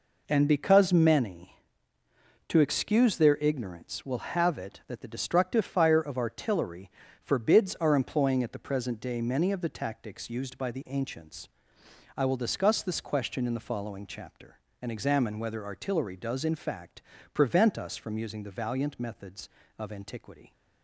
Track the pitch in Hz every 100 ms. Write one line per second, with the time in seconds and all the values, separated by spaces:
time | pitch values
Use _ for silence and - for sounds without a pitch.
0 | _ _ _ 143 143 147 - 196 196 175
1 | 160 156 110 87 87 _ _ _ _ _
2 | _ _ _ _ _ 165 147 - - 214
3 | 247 - 151 - 151 156 101 85 - -
4 | 135 123 - 175 175 127 95 - _ 123
5 | 110 113 - 175 185 233 - 190 160 160
6 | 156 127 117 - - 196 101 87 98 _
7 | - - - 131 113 196 190 - 160 143
8 | 127 156 139 131 120 - - 135 120 110
9 | 127 120 117 131 185 196 170 - 120 -
10 | 110 95 - 117 131 - 127 123 - 139
11 | 135 - 80 - - _ _ _ - -
12 | - - 135 127 120 - 196 220 - -
13 | - 143 120 - 123 113 - 107 104 98
14 | 101 - 85 _ - _ _ _ 120 107
15 | 135 143 113 107 113 110 101 98 - 190
16 | 107 92 113 131 160 160 - 95 87 -
17 | _ - - - 131 170 226 - 87 -
18 | 110 107 113 107 101 95 110 131 147 -
19 | 120 104 98 98 - _ _ - 104 101
20 | 98 120 - 78 85 _ _ _